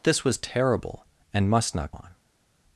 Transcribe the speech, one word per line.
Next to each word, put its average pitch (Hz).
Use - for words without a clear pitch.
This -
was 127
terrible, -
and 98
must 110
not 73
on. -